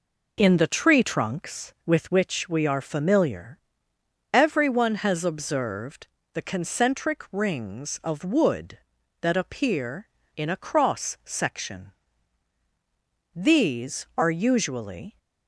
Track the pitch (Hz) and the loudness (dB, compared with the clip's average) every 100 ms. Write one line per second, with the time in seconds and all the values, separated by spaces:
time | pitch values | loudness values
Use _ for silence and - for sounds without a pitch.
0 | _ _ _ - 196 175 160 - 330 285 | _ _ _ 2 6 6 4 4 6 6
1 | - - 110 139 - - - _ - 165 | 4 -2 -2 -4 -10 -14 -14 _ 0 0
2 | - 185 180 - - 160 151 139 - 151 | 2 0 0 -6 -4 -2 0 -2 -4 -2
3 | 156 202 160 90 113 139 _ _ _ _ | 4 4 4 -2 -12 -20 _ _ _ _
4 | _ _ _ 240 302 349 294 240 233 208 | _ _ _ 2 4 2 2 2 0 0
5 | 208 170 175 156 - 139 120 98 123 - | 0 0 -2 -4 -4 -4 -2 -6 -8 -14
6 | - _ _ - - 190 170 - 247 269 | -20 _ _ -10 -6 -6 -4 0 0 0
7 | 311 302 - 196 208 143 104 104 143 - | -4 -6 -8 -4 -2 -2 -6 -10 -10 -8
8 | 165 151 180 262 262 92 85 - _ _ | -6 -6 -2 2 2 0 -8 -20 _ _
9 | _ _ 170 175 180 - 269 165 120 151 | _ _ 0 0 -2 -4 -2 -2 -4 -10
10 | - _ _ - 151 185 - 320 247 135 | -14 _ _ -6 -4 -4 0 2 2 0
11 | - - - - 151 - - 95 95 _ | -8 -12 -12 -4 -4 -4 -10 -12 -14 _
12 | _ _ _ _ _ _ _ _ _ _ | _ _ _ _ _ _ _ _ _ _
13 | _ _ _ 165 214 320 185 120 131 - | _ _ _ -2 2 4 2 -2 -8 -10
14 | - - 165 165 233 247 - 123 101 87 | -8 0 0 2 2 2 0 -6 -8 -12
15 | 208 _ _ _ | -14 _ _ _